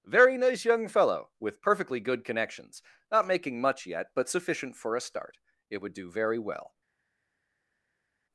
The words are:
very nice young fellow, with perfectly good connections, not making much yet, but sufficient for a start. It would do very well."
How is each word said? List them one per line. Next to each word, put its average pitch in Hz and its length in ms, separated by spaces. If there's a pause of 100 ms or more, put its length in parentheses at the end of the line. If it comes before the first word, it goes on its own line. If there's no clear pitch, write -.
very 254 320
nice 254 280
young 226 220
fellow, 107 520
with 107 220
perfectly 180 380
good 120 240
connections, - 580 (300)
not 214 160
making 175 340
much 131 240
yet, 85 300
but 127 140
sufficient 156 460
for 113 200
a 123 60
start. - 380 (300)
It 101 120
would 98 120
do 92 180
very 110 280
well." - 360 (1600)